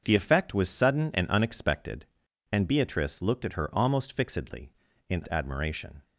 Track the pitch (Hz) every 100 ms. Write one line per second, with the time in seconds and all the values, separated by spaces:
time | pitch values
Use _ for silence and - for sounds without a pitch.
0 | - 104 - 165 - 101 92 - 127 143
1 | 156 - 90 101 113 - - 71 - 53
2 | - _ _ _ _ 104 90 143 127 -
3 | 71 - 95 - 87 82 76 95 123 135
4 | - - 123 - 64 58 62 _ _ _
5 | _ 90 - 85 69 69 78 78 - 71
6 | _